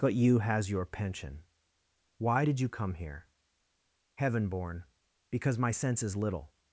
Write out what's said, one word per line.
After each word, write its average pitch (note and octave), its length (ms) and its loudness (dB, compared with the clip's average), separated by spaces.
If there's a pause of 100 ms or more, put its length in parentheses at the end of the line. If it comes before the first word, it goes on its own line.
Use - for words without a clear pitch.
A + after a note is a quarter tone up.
'But B2+ 140 2
you B2 240 6
has G#2+ 280 2
your F#2+ 200 -2
pension. D#2+ 560 -6 (760)
Why A#2 260 2
did D3 180 2
you B2+ 80 0
come F#2+ 280 -4
here?' D2+ 340 -12 (880)
'Heaven A#2 340 0
born, F2 340 -6 (460)
because B2+ 280 -2
my A#2+ 140 0
sense B2 320 -2
is G2+ 140 -4
little. F#2+ 360 -4 (200)